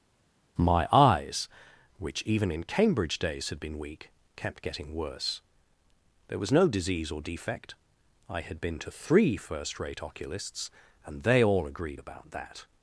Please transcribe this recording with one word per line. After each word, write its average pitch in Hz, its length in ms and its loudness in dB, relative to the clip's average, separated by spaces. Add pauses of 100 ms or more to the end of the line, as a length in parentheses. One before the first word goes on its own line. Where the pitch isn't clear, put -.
(560)
My 87 340 4
eyes, 117 580 6 (500)
which 76 240 -6
even 107 280 2
in 80 120 -4
Cambridge 147 560 2
days 73 320 -4
had 76 100 -8
been 78 160 -8
weak, 76 340 -12 (260)
kept - 260 -8
getting 76 320 -8
worse. 76 460 -6 (880)
There 98 100 -4
was 101 120 -2
no 170 160 6
disease 90 440 0
or 80 100 -6
defect - 540 -8 (520)
I 85 140 -6
had - 180 -10
been 82 200 -4
to - 120 -10
three 151 460 4
first - 420 -8
rate 73 240 -8
oculists - 680 -10 (340)
and 73 200 -12
they 123 180 6
all 95 240 4
agreed 71 340 -8
about - 320 -18
that. - 360 -12 (160)